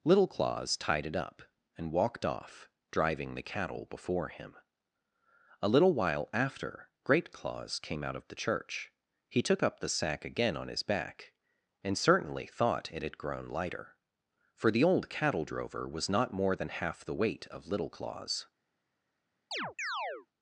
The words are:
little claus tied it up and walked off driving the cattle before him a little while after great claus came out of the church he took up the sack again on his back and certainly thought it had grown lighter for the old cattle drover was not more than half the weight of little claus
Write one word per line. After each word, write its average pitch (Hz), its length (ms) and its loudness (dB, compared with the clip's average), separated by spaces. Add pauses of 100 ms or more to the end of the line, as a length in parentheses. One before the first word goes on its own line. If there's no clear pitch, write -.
little 185 220 8
claus 62 520 -2
tied 76 280 0
it 78 100 -4
up - 280 -6 (340)
and 82 140 -4
walked 90 340 2
off - 440 -6 (200)
driving 71 460 0
the 64 80 -8
cattle 62 420 -6
before 90 420 -2
him - 280 -14 (1040)
a 101 80 2
little 165 240 8
while 85 400 0
after - 560 -4 (140)
great - 280 4
claus 60 480 -8
came 76 240 -6
out 67 140 -4
of 64 120 -10
the - 80 -12
church - 560 -4 (360)
he 123 140 2
took 196 200 2
up - 180 0
the 82 100 -4
sack 76 360 -2
again 80 320 0
on 65 120 -6
his - 120 -6
back - 520 -4 (500)
and 98 140 0
certainly 76 500 2
thought 107 420 0
it 78 120 -6
had 76 160 -6
grown 65 320 -6
lighter 67 480 -6 (560)
for 113 180 6
the 117 120 6
old 170 260 4
cattle 110 340 0
drover 62 420 -6
was 78 220 -4
not 104 240 2
more 95 240 2
than 78 140 -6
half - 340 -4
the 76 100 -6
weight 85 340 0
of 69 200 -14
little 85 220 -2
claus - 560 -8 (2000)